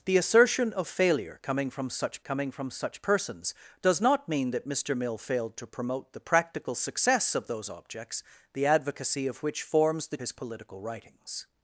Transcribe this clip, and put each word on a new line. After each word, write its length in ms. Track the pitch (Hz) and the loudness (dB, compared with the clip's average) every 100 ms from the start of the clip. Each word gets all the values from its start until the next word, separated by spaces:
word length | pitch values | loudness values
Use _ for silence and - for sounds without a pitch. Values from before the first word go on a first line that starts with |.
The 120 | - 185 | 4 2
assertion 560 | 175 226 240 - 233 | 6 8 8 4 0
of 140 | 202 165 | -2 -4
failure 500 | - 185 143 85 - | 2 4 4 0 -8
coming 260 | - 135 139 | -4 -2 -2
from 220 | - 131 | -4 -6
such 320 | - 127 - | -4 -4 -6
coming 260 | - 139 139 | -6 -4 -4
from 220 | - 131 | -6 -8
such 320 | - 160 - | -6 -8 -6
persons 500 | - 202 - 90 87 - - _ | 0 0 0 -8 -10 -10 -20 _
does 180 | 185 165 | 0 4
not 280 | 233 277 220 | 4 2 0
mean 200 | 151 127 | 0 0
that 160 | 120 135 | -2 -2
Mister 280 | 139 - | -4 -2
Mill 240 | 127 123 110 | -2 -2 -4
failed 360 | - 127 113 - | -2 -2 -2 -8
to 80 | 117 | -12
promote 480 | - 123 131 - | -6 -4 -4 -6
the 60 | 135 | -16
practical 540 | - 165 165 147 - | 2 2 2 -8 -6
success 600 | 123 - - - 254 - | -4 -4 0 2 2 2
of 140 | 135 113 | -2 -4
those 200 | 113 101 | -8 -8
objects 540 | 87 _ 113 117 - - - _ | -12 _ -14 -10 -12 -12 -20 _
the 100 | 135 | -2
advocacy 600 | 139 156 135 - 131 143 131 | 4 4 2 -6 -6 -2 -4
of 160 | 120 | -2
which 200 | 151 - | -4 -4
forms 440 | - 156 156 160 - | 2 4 4 0 -6
the 100 | 139 | -6
his 140 | 123 | -8
political 480 | - 127 110 - 95 | -8 -10 -10 -12 -10
writings. 680 | 107 113 - _ - - - _ | -10 -10 -14 _ -14 -14 -14 _